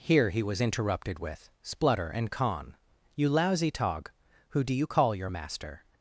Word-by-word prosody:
Here 150 - +6
he 115 - 0
was 105 +3 -1
interrupted 110 -2 -1
with, - - -9
"Splutter 85 - +1
and 115 +4 -3
con! 85 - -2 0.4
you 145 0 +4
lousy 165 +2 +3
tog, 80 - -3 0.4
who 140 - +2
do 130 0 -1
you 150 +4 +1
call 115 -5 +4
your 95 -1 -5
master? 85 -4 -8
115 Hz, 170 wpm, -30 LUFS, 95-145 Hz, 0.4 s, Here